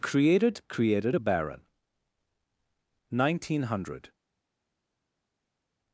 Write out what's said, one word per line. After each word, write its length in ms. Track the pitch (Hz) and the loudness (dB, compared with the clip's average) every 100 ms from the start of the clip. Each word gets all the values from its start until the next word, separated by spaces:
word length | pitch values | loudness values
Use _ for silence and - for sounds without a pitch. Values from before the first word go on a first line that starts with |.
Created 640 | - 139 147 190 233 208 _ | 0 2 4 4 2 -2 _
created 480 | - 113 104 110 | 0 2 2 0
a 40 | 131 | 0
baron. 440 | 107 90 76 65 _ _ _ _ _ _ _ _ _ _ _ _ _ _ _ | 0 0 -2 -8 _ _ _ _ _ _ _ _ _ _ _ _ _ _ _
Nineteen 520 | 120 139 170 - 151 | 0 0 0 -4 -4
hundred. 460 | 123 101 82 65 - _ _ _ _ _ _ _ _ _ _ _ _ _ _ _ _ _ _ | -2 -4 -6 -12 -16 _ _ _ _ _ _ _ _ _ _ _ _ _ _ _ _ _ _